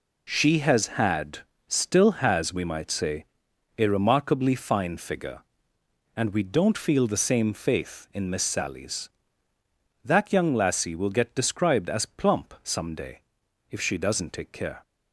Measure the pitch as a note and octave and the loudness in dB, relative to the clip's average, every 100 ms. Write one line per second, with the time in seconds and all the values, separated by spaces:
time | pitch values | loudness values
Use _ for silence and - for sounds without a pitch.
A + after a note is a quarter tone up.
0 | _ _ - - D3+ D#3+ C#3+ A#2+ - - | _ _ -8 2 4 4 4 4 2 0
1 | G#2 D#2+ D2 - - _ _ - - F3 | 2 0 -4 -12 -20 _ _ -4 2 4
2 | - F3+ B2+ F2+ E2 F2+ F2 D#2 D#2 - | 4 4 0 0 -2 -4 -4 -6 -6 -4
3 | D#2+ D2+ - _ _ _ _ - G#2+ G2+ | -4 -4 -10 _ _ _ _ 0 2 4
4 | G#2 C3+ - C#3 C3 C3 - G#2 F2+ E2 | 4 2 2 0 2 0 0 0 0 -6
5 | - D2 C#2+ B1 _ _ _ _ _ _ | -8 -8 -8 -12 _ _ _ _ _ _
6 | _ - A2+ G#2 F#2+ D3+ G3+ G3+ - C#3 | _ -4 -2 -2 0 2 2 2 0 2
7 | A#2+ G#2 - B2 A2 G2+ - A2 - - | 2 0 0 2 2 0 0 0 -2 -14
8 | - G2+ F#2+ F#2 - - C#2+ C2 C2 - | -12 -6 -4 -2 -2 -2 -4 -10 -10 -10
9 | - _ _ _ _ _ _ _ _ _ | -10 _ _ _ _ _ _ _ _ _
10 | A#2+ F#3 - F#3+ E3+ A#2+ F#2+ - - E2 | 2 2 4 2 2 2 2 0 -4 -2
11 | G2 G2+ A#2 - A#2+ - F3 B2 E2+ G#2 | 0 0 0 -2 -4 0 2 2 0 -4
12 | - - G3+ D#3+ - - - - E2 D#2 | -6 0 2 2 -4 -16 -6 -6 -6 -8
13 | C2 - _ _ _ _ _ A2 - F#2 | -10 -14 _ _ _ _ _ -8 -4 -2
14 | F#2+ G#2+ D#2+ - D#2 - E2+ - _ _ | 0 -2 -4 -10 -12 -8 -8 -8 _ _
15 | _ | _